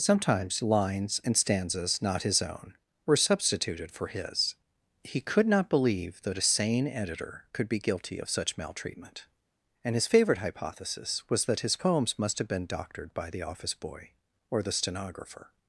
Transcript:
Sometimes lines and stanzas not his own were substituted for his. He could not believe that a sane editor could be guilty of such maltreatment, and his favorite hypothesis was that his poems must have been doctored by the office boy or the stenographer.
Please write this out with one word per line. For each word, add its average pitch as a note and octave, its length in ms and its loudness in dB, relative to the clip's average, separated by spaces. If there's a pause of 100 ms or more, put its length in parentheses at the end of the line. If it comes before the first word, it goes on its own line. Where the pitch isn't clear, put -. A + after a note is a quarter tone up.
Sometimes A#2 600 2
lines G2+ 640 2
and A#2 100 2
stanzas F#2 640 0
not F#2+ 200 0
his G2+ 200 2
own F2 340 -10 (300)
were D3 120 6
substituted F2+ 760 0
for - 160 -6
his. - 480 -4 (480)
He - 160 -4
could - 260 4
not G3+ 220 4
believe G#2 540 2
that F#2+ 160 -2
a - 140 2
sane A#2 360 2
editor G2 640 -6
could A2 160 -2
be A2 120 0
guilty F#2+ 380 -2
of - 120 -8
such - 260 -2
maltreatment, - 680 -10 (560)
and A#2 140 0
his A#2 120 2
favorite G#3 320 6
hypothesis - 880 -6
was A2+ 160 2
that A2 160 0
his - 160 -2
poems D#3+ 420 2
must G#2 180 0
have G#2+ 120 -4
been F#2 160 -2
doctored E2 480 -8
by E2 160 -6
the F2+ 140 -6
office E2 300 -8
boy D#2+ 360 -10 (400)
or A2+ 120 2
the F#2+ 120 -2
stenographer. - 760 -6 (160)